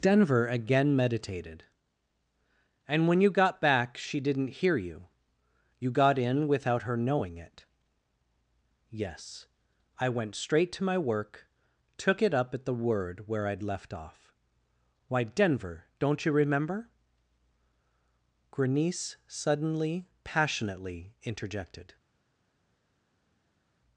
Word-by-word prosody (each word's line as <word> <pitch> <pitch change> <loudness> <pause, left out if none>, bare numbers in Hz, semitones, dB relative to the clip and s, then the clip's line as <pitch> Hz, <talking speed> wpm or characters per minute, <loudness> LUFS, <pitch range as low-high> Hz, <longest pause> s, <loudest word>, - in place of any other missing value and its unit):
Denver 190 - +6
again 130 +4 +3
meditated. 100 -10 -2 1.2
"And 155 +4 +3
when 175 +2 +5
you 205 - +8
got 190 -1 +3
back 130 -5 +4
she 150 - -4
didn't 135 -2 -2
hear 185 -3 +4
you? 90 - -7 0.7
You 125 0 -3
got 140 +1 +5
in 130 +4 +1
without 125 -4 +1
her 120 -1 -3
knowing 115 -8 -1
it?" 85 -2 -19 1.2
"Yes. 95 - -9 0.5
I 130 0 +1
went 115 -4 -4
straight 155 - +1
to - - -5
my 185 -1 +1
work 105 -10 -3 0.5
took 190 +3 +2
it 215 - +4
up 125 0 +1
at 130 - -9
the 130 - -1
word 110 -5 -3
where 110 -2 -3
I'd 100 -1 -4
left 100 -2 -7
off 80 0 -15 0.7
why, 125 -1 +1
Denver, 110 - 0
don't 145 0 0
you 160 - +3
remember?" 150 +9 +1 1.6
Granice 145 - -1
suddenly, 160 +3 -2 0.2
passionately 95 - -2
interjected. 105 -5 -9
125 Hz, 115 wpm, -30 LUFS, 105-155 Hz, 1.6 s, you